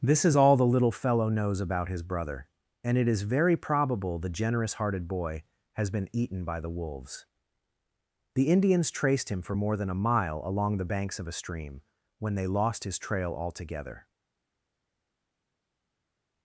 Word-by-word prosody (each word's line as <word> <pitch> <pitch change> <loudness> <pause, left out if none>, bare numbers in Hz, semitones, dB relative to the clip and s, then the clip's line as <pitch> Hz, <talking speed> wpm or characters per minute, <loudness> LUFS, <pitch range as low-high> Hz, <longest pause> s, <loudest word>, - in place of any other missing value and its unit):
"This 145 +5 +5
is 165 -5 +6
all 140 0 +9
the 125 -1 +5
little 120 -1 +4
fellow 115 -2 +1
knows 105 -3 0
about 90 -2 -2
his 90 -2 -4
brother; 85 -6 -6 0.4
and 120 +1 +2
it 125 - +3
is 110 -4 +1
very 160 +10 +3
probable 125 - 0
the 90 +2 -5
generous 110 +4 -1
hearted 95 -5 -3
boy 80 -4 -4 0.3
has 105 -2 -2
been 95 -2 -3
eaten 95 -7 -3
by 85 -1 -5
the 85 - -7
wolves. 75 -6 -8 1.1
The 135 +2 +3
Indians 185 -2 +5
traced 135 -2 +1
him 95 -3 -4
for 100 +3 -4
more 105 +1 0
than 100 -2 -3
a 95 +2 -2
mile 100 -10 +1
along 100 +2 -1
the 95 +2 -4
banks 100 0 -3
of 90 -4 -8
a 85 - -7
stream, 75 -5 -9 0.4
when 110 -1 -3
they 95 -1 -2
lost 105 +3 0
his 95 -3 -3
trail 90 -5 -3
altogether. 85 -4 -8
100 Hz, 170 wpm, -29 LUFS, 85-120 Hz, 1.1 s, all